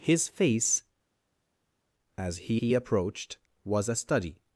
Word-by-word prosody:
His 165 +1 +4
face, 115 -1 +3 1.3
as 90 -2 -7
he 115 0 0
he 120 +1 +2
approached, 125 0 -1 0.3
was 105 0 -1
a 115 - -1
study. 100 -9 -1
115 Hz, 120 wpm, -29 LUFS, 100-120 Hz, 1.3 s, His